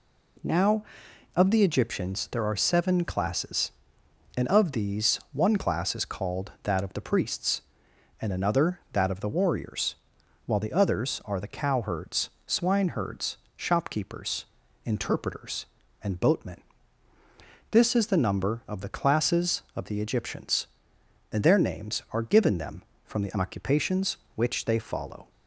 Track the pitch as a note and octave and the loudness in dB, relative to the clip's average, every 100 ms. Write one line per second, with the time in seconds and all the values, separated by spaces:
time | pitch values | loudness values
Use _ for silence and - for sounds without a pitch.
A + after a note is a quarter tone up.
0 | _ _ _ - C#3 E3 G3+ G#3+ - - | _ _ _ -10 -2 2 2 0 -4 -20
1 | - - _ - F#3+ A3 F#3+ C#3+ A#2 - | -20 -20 _ 2 4 6 4 4 0 -2
2 | F#2 F#2+ - A#2+ G#2+ G#2 - F3 F3 F3+ | -4 -4 -4 -2 -2 0 2 2 2 0
3 | E3+ - E2+ E2+ - - - _ _ _ | 0 -2 -2 -4 -6 -4 -6 _ _ _
4 | _ _ _ - B2+ G3+ F#3 B2+ G2+ G2+ | _ _ _ -2 4 4 4 -2 -2 -2
5 | G#2+ - - C3 F#3 G#3+ G2 E2 F2 - | -2 -4 -6 0 2 2 0 0 -2 -4
6 | - - F#2 F2+ F#2+ - - F#2+ F#2+ - | -6 -4 -4 -4 -6 -6 0 0 0 -6
7 | - G3 A2 - - - _ _ _ _ | 0 0 0 -4 -4 -6 _ _ _ _
8 | _ _ G#2+ F#2 G2 A2+ E3 F3+ _ G2+ | _ _ -4 0 2 4 2 -2 _ 2
9 | F#2+ F#2+ G#2 D3+ F#3+ G#2 - - - - | 2 0 -2 0 0 0 -4 -6 -6 -8
10 | _ _ _ _ - G#2+ G#2 D#3+ F3+ F2+ | _ _ _ _ -2 0 0 2 2 2
11 | B2+ - - F#2+ - - C#3+ C3 G#2+ E2 | -2 -6 -4 -4 -4 -4 0 0 -2 -4
12 | F2+ - - _ - - F3 G3 F#3 - | -4 -6 -6 _ -8 -4 0 0 0 -2
13 | F2+ - - - _ - - E3+ - A2 | -6 -6 -8 -8 _ -12 0 0 0 -6
14 | G2 - - - - _ _ _ - G#2 | -6 -8 -8 -8 -10 _ _ _ -4 -2
15 | - - - - - - - _ _ _ | 0 -2 -2 -6 -10 -10 -10 _ _ _
16 | G2+ F#2 B2 D#3+ F#2 F2 _ _ _ _ | -6 2 2 2 -4 -14 _ _ _ _
17 | _ _ _ - - - _ A3 A#3+ A#3+ | _ _ _ -20 -20 -20 _ 4 6 2
18 | G#3+ F3+ A2+ G2 F#2+ A2+ - G2+ G2 - | 2 2 4 2 0 -2 -6 -8 -8 0
19 | C#3 D3+ - E3+ F3 - _ - G2 G#2 | 2 4 2 0 0 -6 _ -10 -4 -4
20 | G#2+ B2 - - - - - _ _ _ | 0 -2 -4 -12 -4 -4 -4 _ _ _
21 | _ _ _ G#2+ B2+ G3+ A2+ E2 G2+ - | _ _ _ 2 4 4 2 -2 -6 -8
22 | - A2+ A2+ G#3+ G3+ F2 D2+ D#2+ - _ | -4 -6 4 4 4 0 -4 -10 -18 _
23 | _ G#2+ G2 G2+ F2+ - - C#3+ - F#3 | _ -4 -2 0 -2 -4 0 0 2 -2
24 | F#3+ - _ - A#2+ - - A2+ - - | -2 -6 _ -2 -2 -2 -2 -2 -2 -6
25 | C#2+ - - _ | -6 -12 -18 _